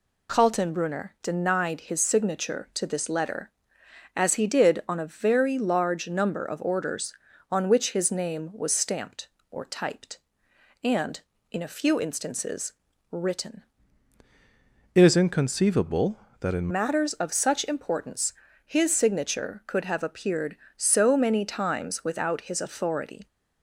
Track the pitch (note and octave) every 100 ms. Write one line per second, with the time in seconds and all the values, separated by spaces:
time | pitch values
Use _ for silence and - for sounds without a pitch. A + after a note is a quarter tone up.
0 | _ _ - - A#3 A3 F3+ E3 E3 C#3+
1 | F#3+ _ - F3 F3+ F#3 F3 E3 - E3
2 | - A3 G#3 D#3 - - - - E3+ D3+
3 | - E3 D#3 - - _ _ _ - -
4 | - - F#3 - G#3+ C#4 F#3+ E3 - F3
5 | D#3 - G#3+ B3 C4 C4+ F#3+ F3+ F3 F3
6 | - F3 G3+ D#3+ - - - F#3 - -
7 | - - _ - _ F#3+ F#3+ B3 - G3
8 | F3 F#3 F3+ D#3 D#3+ G#3 D#3+ - - F3+
9 | G#2 - - _ _ - - - E3+ -
10 | - - _ _ _ _ _ _ A#3+ A3
11 | D#3 - _ _ _ E3+ E3 - C#4+ D#4
12 | D#3+ - - - - - - _ _ _
13 | _ E3+ F3+ F3 - - _ _ _ _
14 | _ _ _ _ _ _ _ _ _ F#3
15 | F3+ E3+ F3+ E3 C3+ - G3+ E3 E2+ E2
16 | D3+ G#3+ - _ F#2 F2+ F2 F#3 A3 D4+
17 | D4+ - E3+ - C4 C#4 - D4 - -
18 | A#3+ - - - _ _ _ D4 E4 -
19 | A3+ F#3 C#3+ - - G#3 - C#3+ F#3 E3+
20 | D#3+ - G3+ E3 D3+ - - - - G#3+
21 | A3 C#4 A#3 A3 G3+ - F#3+ D3+ - -
22 | E3 E3 E3 E3 - F3+ F3 - E3+ D#3
23 | - - - _ _ _